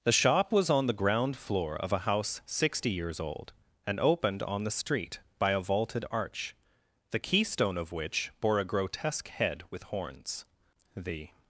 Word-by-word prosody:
The 120 - +5
shop 195 - +6
was 195 -6 +5
on 135 -2 +4
the 120 -3 +1
ground 110 +7 +2
floor 90 -10 -2
of 95 - -4
a 100 -2 0
house 105 0 +1
sixty 150 -6 +1
years 85 -3 -4
old, - - -7 0.3
and 100 -1 -2
opened 105 - +3
on 100 +1 -3
the 110 - -2
street 110 - -2 0.2
by 100 0 +4
a 100 - +3
vaulted 100 +4 -1
arch - - -3 0.6
the - - 0
keystone 185 - +2
of 85 -1 -6
which 80 -2 -2
bore 110 -2 +4
a - - 0
grotesque 95 0 -2
head - - -1
with - - -10
horns. - - -6 0.5
The 85 -5 -7
100 Hz, 170 wpm, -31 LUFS, 95-120 Hz, 0.6 s, shop